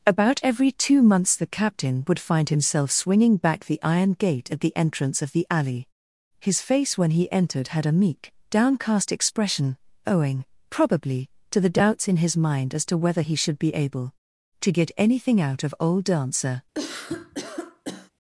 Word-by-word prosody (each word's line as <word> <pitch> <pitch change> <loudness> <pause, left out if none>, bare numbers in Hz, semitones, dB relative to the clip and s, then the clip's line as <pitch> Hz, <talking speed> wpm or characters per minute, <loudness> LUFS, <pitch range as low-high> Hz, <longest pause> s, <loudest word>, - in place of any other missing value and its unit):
About 210 +7 +4
every 260 +1 +2
two 275 +1 +4
months 190 -4 +6
the 165 - -4
captain 160 -9 -3
would 180 - +2
find 160 -2 -1
himself 145 -1 +1
swinging 210 - +4
back 165 -3 -1
the 155 -1 -3
iron 180 +5 +2
gate 170 - -2
at 150 -2 -7
the 165 0 -1
entrance 150 -4 -1
of 150 -3 -5
the 170 +3 -1
alley. 130 -6 -2 0.5
His 195 -4 +1
face, 270 -2 0
when 175 -4 +2
he 175 +3 0
entered, 155 -9 -1
had 155 +1 -3
a 150 - +1
meek, 175 -3 0 0.2
downcast 220 -3 +1
expression, 150 - 0 0.3
owing, 140 -8 0 0.3
probably, 140 - -1 0.2
to 210 - +2
the 190 - +3
doubts 210 +5 +2
in 190 -3 +2
his 170 0 +1
mind 145 -5 -1
as 155 0 -1
to 180 - -1
whether 175 +1 0
he 160 0 -1
should 150 0 -1
be 155 -3 -1
able" 135 -3 -4 0.5
to 200 - +2
get 165 -3 0
anything 230 0 +3
out 135 -3 -3
of 145 -2 -4
old 175 +4 0
Dancer." 135 -7 -2
170 Hz, 170 wpm, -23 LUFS, 145-200 Hz, 0.5 s, months